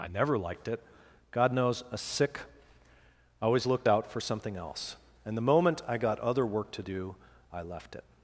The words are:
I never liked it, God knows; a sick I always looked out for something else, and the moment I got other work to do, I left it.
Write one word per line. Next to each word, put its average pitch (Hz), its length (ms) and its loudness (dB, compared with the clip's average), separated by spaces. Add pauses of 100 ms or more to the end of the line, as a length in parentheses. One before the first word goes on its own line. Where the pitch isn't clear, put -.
I 85 60 -8
never 117 300 2
liked 87 300 -6
it, 117 160 -4 (480)
God 123 220 4
knows; 123 380 2
a 110 60 -6
sick - 440 -2 (1000)
I 110 40 -2
always 120 200 4
looked 127 240 4
out 107 240 4
for - 80 -6
something 107 380 -6
else, 85 400 -10 (280)
and 110 140 -4
the 113 40 -2
moment 160 440 4
I 120 120 -2
got 110 200 0
other 123 280 0
work 107 260 -4
to 107 100 -8
do, 95 380 -8 (340)
I 87 120 -10
left 85 340 -12
it. - 80 -16 (180)